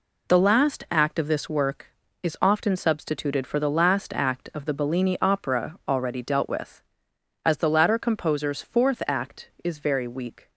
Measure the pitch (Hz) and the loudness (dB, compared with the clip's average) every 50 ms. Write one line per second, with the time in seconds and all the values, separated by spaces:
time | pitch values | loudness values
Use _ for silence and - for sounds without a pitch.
0 | _ _ _ _ _ _ 180 180 190 196 214 247 285 294 - - - _ - 160 | _ _ _ _ _ _ 4 4 6 4 4 4 4 2 0 -6 -10 _ 0 0
1 | 151 147 _ - 147 151 156 143 - - 156 151 139 135 135 _ - _ _ _ | 0 2 _ -4 -2 0 -2 -2 -2 -4 -2 0 0 0 -2 _ -18 _ _ _
2 | _ _ _ _ - 170 - - - 190 208 - - 208 190 180 - 170 151 151 | _ _ _ _ -6 -6 -2 2 2 2 2 2 0 -2 -2 2 0 0 0 0
3 | - - 156 - - 147 139 135 135 - - 151 151 147 147 160 170 180 190 196 | -4 -6 -6 -4 -2 -2 -2 -2 -4 -2 -4 -2 -2 0 2 2 4 4 2 0
4 | - - - - 143 131 127 - _ - - 156 143 - 143 143 147 143 165 180 | -2 -6 -4 -2 0 -2 -2 -4 _ -10 -10 -6 -6 -4 -4 -2 -2 0 2 2
5 | 190 190 185 - - 190 202 - - 139 131 120 - - 165 - _ - 139 131 | 2 0 0 0 0 0 0 -2 -2 -2 -2 -2 -4 -6 -12 -10 _ -4 -2 -2
6 | 127 123 120 127 120 - 143 139 - - - - - - - - _ _ _ _ | -2 -4 -6 -6 -4 -2 -2 -2 0 -2 -4 -6 -6 -10 -18 -20 _ _ _ _
7 | _ _ _ _ _ _ _ _ _ 165 156 - - 156 156 156 160 190 220 233 | _ _ _ _ _ _ _ _ _ -2 0 0 0 2 4 4 4 4 2 0
8 | - 240 220 - - 165 151 143 147 143 143 - - _ _ 233 247 277 254 - | 0 -2 -2 0 0 -2 0 0 -2 -4 -4 -6 -10 _ _ 2 2 2 0 -2
9 | - - 143 123 120 - - - - _ _ _ - 175 156 147 - 147 139 131 | -4 -2 -2 -4 -4 -8 -12 -20 -20 _ _ _ -6 -6 -6 -2 -2 -2 -2 0
10 | 123 120 123 135 123 117 - - - _ _ | -2 -4 -6 -8 -8 -8 -10 -14 -20 _ _